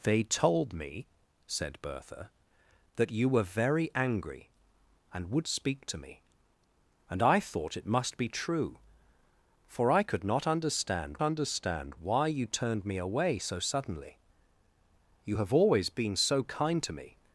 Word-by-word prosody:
They 110 +1 +4
told 150 - +3
me," 80 -3 -9 0.4
said - - -4
Bertha," - - -11 0.6
that 115 +1 +1
you 115 +4 +2
were 120 -4 +4
very 125 - +1
angry, 125 - -2 0.6
and 90 +1 -8
would 160 +4 0
speak 135 -1 -2
to - - -4
me. - - -16 0.9
And - - -3
I - - +7
thought - - -6
it - - -9
must 125 +4 0
be 125 -2 -2
true, 165 +6 -3 0.9
for 120 0 +1
I 195 +2 +6
could 155 - -4
not 135 +10 0
understand 120 - 0
understand 105 - -1
why 115 - +1
you 135 -6 -1
turned 110 -2 -2
me 100 -2 -3
away 135 - 0
so - - -4
suddenly. 105 - -4 1.1
You 105 0 -2
have 110 +2 -2
always 195 +10 +6
been 105 -6 -3
so 135 +8 +4
kind 155 +6 -1
to - - -2
me. 75 - -14
120 Hz, 150 wpm, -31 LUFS, 100-150 Hz, 1.1 s, I